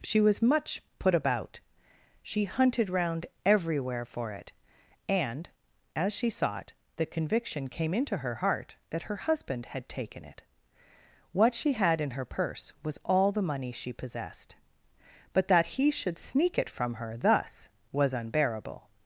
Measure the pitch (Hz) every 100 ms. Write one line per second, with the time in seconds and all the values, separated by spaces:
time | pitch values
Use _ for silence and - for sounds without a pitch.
0 | - 214 214 202 233 302 - - _ _
1 | 190 170 139 120 - - _ _ _ _
2 | _ _ - 208 196 - 262 247 196 180
3 | 175 165 - _ 190 208 165 151 127 120
4 | 120 - 113 101 - _ _ _ _ _
5 | - 190 127 127 175 _ _ _ _ -
6 | 190 - 233 - 123 104 - _ _ -
7 | 160 - 156 226 - 147 135 - 160 196
8 | 285 170 123 120 196 117 - - _ 165
9 | - 208 - 320 - 123 120 135 - -
10 | 113 - - - _ _ _ _ _ -
11 | _ _ _ 170 233 - 294 220 185 165
12 | 143 123 127 - 160 - - _ 151 -
13 | - 185 196 202 180 139 127 120 123 120
14 | 127 120 87 - - - _ _ _ _
15 | - - - - - 180 170 - 294 -
16 | - 165 - 262 349 - - - 123 113
17 | 113 117 185 208 - - - _ _ 139
18 | 139 127 113 143 139 110 - - _ _